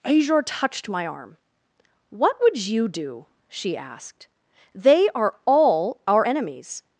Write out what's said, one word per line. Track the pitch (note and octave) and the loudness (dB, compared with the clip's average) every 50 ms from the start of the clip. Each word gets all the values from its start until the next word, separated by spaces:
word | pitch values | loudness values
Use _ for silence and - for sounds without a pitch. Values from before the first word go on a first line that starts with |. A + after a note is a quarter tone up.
| - | 0
Ajor | - D4 D#4 D4 C#4 D#4+ D4+ | 2 2 2 2 2 0 0
touched | C#4 - - - C#4 C4 - - - - | 0 -2 -6 -4 -4 -4 -4 -8 -10 -6
my | G3 F3+ E3+ | -6 -6 -6
arm. | D#3+ D3 C#3+ B2+ G2+ E3 _ _ _ _ _ _ _ _ _ _ _ _ _ _ _ | -6 -8 -12 -16 -20 -20 _ _ _ _ _ _ _ _ _ _ _ _ _ _ _
"What | G#3 G#3 C4+ G#4 C#5 - | -4 0 0 0 0 2
would | B4 A#4 G4+ A#3+ F#3+ | 2 2 2 0 -6
you | F#3+ A3 A3+ A3+ | -4 -2 -2 -2
do?" | G#3+ D#3+ E3 D3+ C#3 A#2+ A#2 D#3+ _ _ _ _ _ | -2 -4 -8 -10 -10 -12 -14 -18 _ _ _ _ _
she | - - - G3 D#3+ | -16 -8 -6 -6 -6
asked. | A#2+ C3+ C3 A#2+ A#2 - - _ _ - _ _ _ _ _ _ _ _ _ _ | -6 -10 -14 -18 -18 -20 -20 _ _ -20 _ _ _ _ _ _ _ _ _ _
"They | G3 F#3 C4 D4 E4+ G4 - - | 2 4 6 6 6 4 0 0
are | A#3+ A3 F#3+ - _ _ | -2 -2 -2 -4 _ _
all | - C4+ D4+ D#4 C4 E3 D#3 E3+ A3 - _ _ | 2 4 4 4 4 4 2 -2 -4 -6 _ _
our | - G3+ A3 - | 2 2 2 2
enemies." | A#3 C4 D#4 A#3+ D#3 C3+ B2+ D3 - - - _ _ _ | 2 -2 -2 -4 -6 -10 -14 -16 -16 -18 -18 _ _ _